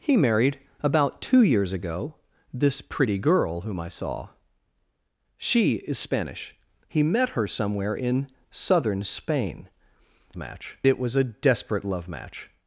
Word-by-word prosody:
He 285 -5 +4
married, 130 - +3 0.2
about 145 -1 +2
two 255 -1 +6
years 100 - +3
ago, 90 - -5 0.4
this 135 +1 +1
pretty 105 -10 -1
girl 95 - +2
whom 100 -3 -6
I 85 - -6
saw. 85 - -7 1.1
She - - +3
is - - -4
Spanish. - - -3 0.3
He 150 - +2
met 235 +12 +2
her 110 - -1
somewhere 105 0 -2
in 125 +3 -1 0.2
Southern 110 - +1
Spain, 100 - -2 0.7
match - - -11
it 135 - +5
was 125 0 -3
a 135 - +5
desperate 115 -4 0
love 90 -3 -4
match. 85 - -11
120 Hz, 135 wpm, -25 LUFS, 100-145 Hz, 1.1 s, two